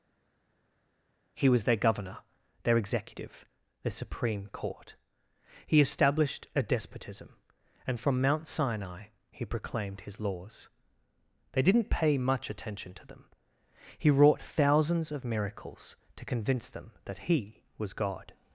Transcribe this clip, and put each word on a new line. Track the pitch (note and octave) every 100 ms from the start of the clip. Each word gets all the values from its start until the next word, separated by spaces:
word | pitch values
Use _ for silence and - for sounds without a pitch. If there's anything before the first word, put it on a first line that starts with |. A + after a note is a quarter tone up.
| _ _ _ _ _ _ _ _ _ _ _ _ _ -
He | C3+
was | B2
their | A#2 A2+
governor, | A2+ G#2+ F#2 F2+ _ _ _ _
their | - A#2
executive, | G2+ A#2 - - - - - _ _ _
their | A#2
supreme | - - - A#2 G#2 G2+
court. | - G#2 - - - _ _ _ _ _ - -
He | D3+
established | C#3 - C#3+ D3 D3 - - D3
a |
despotism, | A2 A#2+ - - - G2+ - - _ _ _ _ -
and | B2
from | C#3+ B2+
Mount | C3+ D#3 D#3+
Sinai | - C3 A2 F#2+ F2 F#2 _ _
He | -
proclaimed | A2 A2+ - A#2 G2+ G2
His | - G2
laws. | G#2 F2+ F#2 - - _ _ _ _ _ _ _ _
They | C3+
didn't | C#3 A3+ -
pay | - D#3 C#3
much | B2+ C3+ -
attention | - A2+ G2+ -
to | F#2 -
them. | - - _ _ _ _ _ - -
He | D3+
wrought | C#3 D3 -
thousands | - - C#3+ D3 D3+ E3+ D#3+
of | D3 A#2+
miracles | A2 G2+ - - - - - _ -
to |
convince | - A#2+ G#2+ B2+ -
them | - G#2+ -
that | - F#2+ -
He | D#3+ G2+ - _ -
was | G#2
God. | - G2+ F#2+ - - _